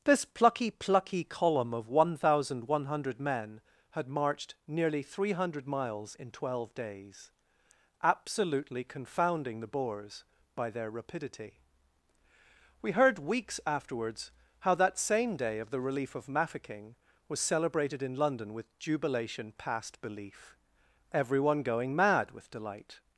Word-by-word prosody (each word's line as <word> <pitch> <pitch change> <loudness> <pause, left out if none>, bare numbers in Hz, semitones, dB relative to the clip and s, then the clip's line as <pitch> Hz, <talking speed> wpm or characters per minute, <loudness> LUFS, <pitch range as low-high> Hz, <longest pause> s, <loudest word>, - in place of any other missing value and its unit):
This 285 -3 +7
plucky 235 -1 +5
plucky 190 -3 +2
column 145 -10 +2
of 115 -1 -6
one 160 +5 +5
thousand 140 -5 +3
one 150 -1 +1
hundred 140 -2 -4
men 115 -6 -3 0.3
had 155 -4 -5
marched 145 +1 -1
nearly 155 -2 0
three 195 +8 -1
hundred 175 -7 -3
miles 115 -7 -4
in 125 -4 -14
twelve 120 -2 -5
days, 100 -2 -11 0.7
absolutely 140 - +1
confounding 145 -3 -1
the 115 - -8
Boers 105 -5 -5 0.3
by 115 - -3
their 115 -1 -5
rapidity. 115 - -10 1.3
We - - -2
heard 265 -4 +7
weeks 210 - -2
afterwards 120 - -3 0.3
how 185 - +5
that 185 +1 +4
same 220 0 +3
day 110 -7 -2
of 110 -1 -8
the 135 - -2
relief 135 0 -3
of - - -9
Mafeking 120 -7 -3 0.3
was 150 - -3
celebrated 160 -4 +1
in 130 -1 -4
London 130 -7 -1
with 115 0 -12
jubilation 125 -8 -2
past 115 0 -5
belief, 105 -3 -12 0.6
everyone 140 +2 +3
going 125 0 -1
mad 190 +4 +5
with - - -18
delight. 105 -3 -11
140 Hz, 135 wpm, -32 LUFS, 115-165 Hz, 1.3 s, This